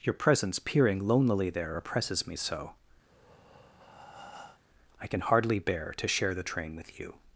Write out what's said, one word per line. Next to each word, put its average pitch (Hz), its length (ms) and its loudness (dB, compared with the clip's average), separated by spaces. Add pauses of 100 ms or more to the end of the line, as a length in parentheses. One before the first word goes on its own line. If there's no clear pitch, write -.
Your 110 100 0
presence 104 440 2
peering 104 440 2
lonelily 104 520 4
there 82 240 -4
Oppresses - 500 -2
me 87 80 -10
so, 78 380 -6 (2250)
I 104 60 -8
can 98 160 -2
hardly 113 360 4
bear 87 380 -4
To - 120 -4
share 95 260 0
the 92 80 -6
train 80 340 -8
with - 240 -16
you. 90 140 -10 (220)